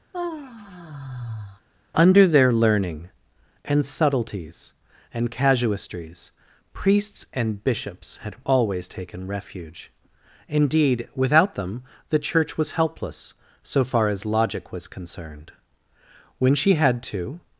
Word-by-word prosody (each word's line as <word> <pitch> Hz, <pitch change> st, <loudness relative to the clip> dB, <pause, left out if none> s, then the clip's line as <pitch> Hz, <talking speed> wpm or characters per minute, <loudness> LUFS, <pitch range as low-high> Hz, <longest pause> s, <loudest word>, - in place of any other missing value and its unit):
Under 185 Hz, +3 st, +8 dB
their 135 Hz, -6 st, +6 dB
learning, 100 Hz, -8 st, +1 dB, 0.6 s
and 145 Hz, 0 st, +1 dB
subtleties, 120 Hz, -, -2 dB, 0.4 s
and 120 Hz, 0 st, -2 dB
casuistries, 110 Hz, -10 st, -1 dB, 0.4 s
priests 205 Hz, +1 st, +1 dB
and 110 Hz, -5 st, -3 dB
bishops 100 Hz, -7 st, -4 dB
had 105 Hz, -, -9 dB
always 105 Hz, -9 st, +1 dB
taken 95 Hz, 0 st, -10 dB
refuge. 95 Hz, -5 st, -10 dB, 0.6 s
Indeed, 145 Hz, -4 st, +2 dB
without 155 Hz, +9 st, +4 dB
them, 100 Hz, +6 st, -6 dB, 0.3 s
the 155 Hz, -, +2 dB
Church 160 Hz, +1 st, 0 dB
was 155 Hz, -1 st, 0 dB
helpless, 160 Hz, -2 st, -3 dB, 0.3 s
so 135 Hz, -3 st, +1 dB
far 115 Hz, -4 st, +1 dB
as 100 Hz, +1 st, -4 dB
logic 110 Hz, +1 st, -1 dB
was -, -, -5 dB
concerned. 80 Hz, -4 st, -11 dB, 0.9 s
When 130 Hz, +2 st, +4 dB
she 165 Hz, +8 st, +4 dB
had 135 Hz, -7 st, +2 dB
to 110 Hz, -, -6 dB
120 Hz, 105 wpm, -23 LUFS, 100-145 Hz, 0.9 s, Under